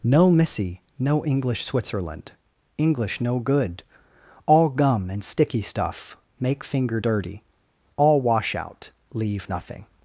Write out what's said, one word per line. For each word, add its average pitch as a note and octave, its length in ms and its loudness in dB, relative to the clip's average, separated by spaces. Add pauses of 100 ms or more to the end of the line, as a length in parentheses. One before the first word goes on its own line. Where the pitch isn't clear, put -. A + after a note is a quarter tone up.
'No, D#3 280 6
Missy; A2+ 500 0 (160)
no C#3+ 280 0
English C3 380 0
Switzerland; F2+ 680 -4 (460)
English D3 440 0
no B2 180 -2
good; A#2+ 440 -2 (640)
all D#3+ 220 6
gum B2+ 400 2
and G2+ 140 -6
sticky - 380 0
stuff; - 560 -6 (220)
make C3+ 240 -2
finger B2 360 -2
dirty; G#2 460 -2 (520)
all D3 240 4
wash A2+ 360 0
out; - 340 -10 (240)
leave G#2 340 -4
nothing.' F2+ 380 -10 (180)